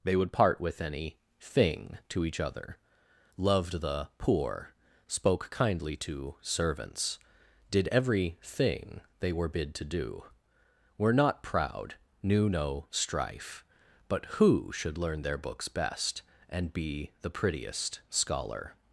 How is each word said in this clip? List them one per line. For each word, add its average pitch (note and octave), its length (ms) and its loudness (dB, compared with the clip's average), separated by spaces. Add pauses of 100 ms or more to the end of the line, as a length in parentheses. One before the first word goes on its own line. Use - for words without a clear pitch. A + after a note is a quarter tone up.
They F#2 120 2
would F#2 160 2
part G2+ 280 6
with E2+ 220 -4
any D#2 360 -6 (220)
Thing - 580 0 (120)
to F2+ 140 0
each D#2+ 160 -2
other, - 380 -6 (580)
loved F#2 460 2
the D2 360 -2
Poor, B1+ 560 0 (340)
spoke - 420 2
kindly D#2+ 480 0
to C#2 440 -8
Servants, B1+ 760 -2 (540)
did G2 160 4
every A2 560 2
Thing - 580 -4 (200)
they F#2 100 0
were E2 160 0
bid D2+ 280 -4
to - 100 -8
do, B1+ 400 -6 (720)
were A2 160 4
not C#3 300 4
proud, C2 520 -2 (260)
knew G#2 280 4
no D2 420 -2
Strife, - 720 -4 (460)
but F#2+ 160 -2
who - 480 6
should D#2 240 -4
learn E2 240 -2
their C#2+ 160 -2
Books C2 320 -8
best, - 540 -4 (260)
and E2+ 240 -4
be D2 380 -4 (100)
the F2 80 -4
prettiest D2 800 -4
Scholar. A#1 680 -4 (180)